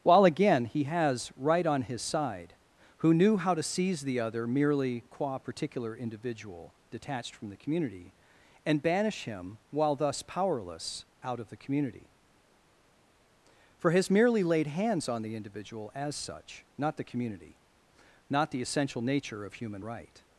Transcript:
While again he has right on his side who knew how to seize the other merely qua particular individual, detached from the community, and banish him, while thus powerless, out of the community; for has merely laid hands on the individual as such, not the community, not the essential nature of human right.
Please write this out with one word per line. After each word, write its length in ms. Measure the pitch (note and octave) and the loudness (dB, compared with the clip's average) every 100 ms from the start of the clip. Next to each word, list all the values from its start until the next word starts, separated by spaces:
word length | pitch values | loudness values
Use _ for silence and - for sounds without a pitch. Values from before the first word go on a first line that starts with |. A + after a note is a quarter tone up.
While 220 | F#3 F3+ | 8 8
again 400 | F#3 D3 G3+ D3 | 8 6 4 4
he 200 | A#2 D3+ | 2 -2
has 460 | C3+ E3+ D3+ B2 - | 0 2 2 0 -6
right 300 | - C#3 E3+ | -4 2 2
on 180 | E3 C#3+ | 2 0
his 180 | A2+ A#2+ | -2 -6
side 540 | - D#3+ C#3 F#2+ E2+ - _ _ - _ | -4 -2 -2 -6 -14 -20 _ _ -20 _
who 160 | D#3+ | 4
knew 240 | E3 G3 G#3+ | 6 6 6
how 160 | F3 | 2
to 100 | D#3+ | 0
seize 380 | D3+ - F#3 E3 | -2 0 0 0
the 180 | C3+ B2 | -2 -2
other 280 | A2+ A2+ A#2 | -2 -4 0
merely 540 | C3+ D3 C#3+ C3 A#2+ | 2 4 2 0 -4
qua 360 | - - C#3+ C3+ | -8 -6 -4 -4
particular 580 | - - D3+ C3+ A2+ | -8 -6 -6 -4 -6
individual, 800 | A2+ A#2+ G#2+ B2 A2 G#2+ F2 D#2+ _ _ | -6 -8 -6 -8 -8 -12 -14 -16 _ _
detached 460 | A#2+ - C3 - | -14 -8 -8 -8
from 140 | - G#2+ | -12 -12
the 80 | F#2+ | -10
community, 580 | - E3+ C#3 F#2+ F2+ _ _ _ _ _ | -4 -2 -2 -6 -18 _ _ _ _ _
and 160 | - D3+ | -2 0
banish 440 | E3 F3+ G#3+ - | 2 2 0 -4
him, 340 | - G2+ F2+ A2 _ | -8 -8 -10 -14 _
while 260 | C#3+ D3+ | 0 0
thus 280 | C#3 D3 - | 2 -2 -2
powerless, 840 | - F3 F#3+ C3+ F2+ D#2+ - - - _ | -8 -2 0 -2 -6 -10 -10 -12 -16 _
out 160 | C3 A#2+ | -8 -8
of 100 | G#2+ | -10
the 80 | A2 | -14
community; 520 | - C#3 C3+ F#2 - _ _ _ _ _ _ _ _ _ _ _ _ _ _ _ _ _ | -2 0 0 -6 -20 _ _ _ _ _ _ _ _ _ _ _ _ _ _ _ _ _
for 160 | E3+ | 4
has 180 | F3 F#3 | 4 4
merely 320 | G3 A#3+ A3+ | 6 6 6
laid 240 | E3+ E3 D3+ | 4 2 0
hands 420 | D3+ A3+ F3+ - | -2 0 0 -2
on 140 | A#2 | -4
the 140 | A2 A2 | -6 -8
individual 560 | G#2+ G#2+ G2+ A2+ G#2 | -10 -12 -12 -12 -10
as 220 | C#3 D3 C#3 | -8 -6 -6
such, 480 | - D#2 - - _ - | -10 -12 -16 -20 _ -4
not 200 | D3+ - | -4 -4
the 80 | |
community, 560 | - B2 A#2+ F#2+ D#2+ - _ _ _ _ - _ _ | -6 -4 -4 -6 -16 -20 _ _ _ _ -20 _ _
not 220 | C#3+ D#3 | -2 0
the 100 | C3 | -4
essential 420 | A#2+ D3+ C#3 B2+ | -2 -2 -2 -2
nature 420 | A#2 C#3+ - G#2+ | -2 -2 -4 -10
of 100 | G2+ | -12
human 300 | - A#2 G2+ | -10 -10 -8
right. 420 | G#2 A2+ - - _ | -10 -12 -14 -20 _